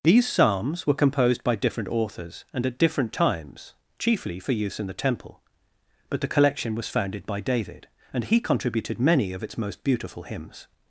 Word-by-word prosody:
These 235 +10 +7
Psalms 130 - +2
were 145 - +4
composed 135 -4 +3
by 120 - +2
different 105 0 -1
authors, 105 -7 -4
and 125 -1 -2
at 130 -1 -3
different 150 -8 +2
times, 75 -4 -1 0.3
chiefly 215 - 0
for 95 - -3
use 105 -5 -2
in 105 - -3
the 95 - -7
Temple, 130 +3 -3 0.7
but - - -3
the - - 0
collection 145 -5 +3
was 115 +1 -4
founded 100 0 -3
by 100 -2 -3
David, 110 -4 -3 0.2
and 120 - -1
he 230 +2 +4
contributed 120 - -1
many 130 - +4
of 95 - -7
its - - -7
most 100 -2 -5
beautiful 130 -4 -1
hymns. - - -11
120 Hz, 180 wpm, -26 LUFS, 100-140 Hz, 0.7 s, These